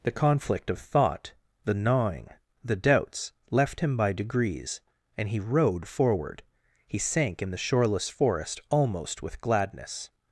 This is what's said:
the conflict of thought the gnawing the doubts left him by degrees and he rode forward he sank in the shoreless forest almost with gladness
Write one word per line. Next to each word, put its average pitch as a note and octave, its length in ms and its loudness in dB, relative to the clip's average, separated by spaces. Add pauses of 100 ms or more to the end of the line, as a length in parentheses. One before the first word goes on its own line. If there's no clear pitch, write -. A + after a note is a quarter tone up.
the A#2+ 80 -2
conflict D3 580 0
of F#2 100 -2
thought - 540 0 (320)
the G#2+ 100 2
gnawing G#2 540 0 (340)
the A2+ 140 -2
doubts - 560 2 (160)
left C3+ 300 2
him C#3 180 0
by G#2 160 2
degrees G#2 680 -2 (380)
and G#2 120 -2
he A2 100 -2
rode G#2 480 2
forward F2+ 560 0 (420)
he - 140 -6
sank A#2+ 420 -2
in F#2+ 80 -4
the F#2 80 -6
shoreless A#2 500 0
forest F#2 640 0
almost A#2 520 0
with - 200 -10
gladness G2+ 680 -2 (220)